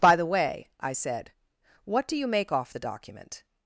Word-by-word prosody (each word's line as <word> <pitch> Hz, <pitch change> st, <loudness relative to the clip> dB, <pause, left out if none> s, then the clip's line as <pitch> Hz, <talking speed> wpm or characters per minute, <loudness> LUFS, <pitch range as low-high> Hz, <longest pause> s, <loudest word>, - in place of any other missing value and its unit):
"By 175 Hz, -2 st, +12 dB
the 170 Hz, 0 st, 0 dB
way," 185 Hz, +3 st, 0 dB
I 135 Hz, -, -3 dB
said, 130 Hz, -, -4 dB, 0.5 s
"what 250 Hz, +7 st, +1 dB
do 320 Hz, -, -1 dB
you 280 Hz, -3 st, 0 dB
make 210 Hz, -4 st, +1 dB
off 125 Hz, -2 st, 0 dB
the -, -, -8 dB
document?" -, -, -10 dB
195 Hz, 195 wpm, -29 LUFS, 170-235 Hz, 0.5 s, By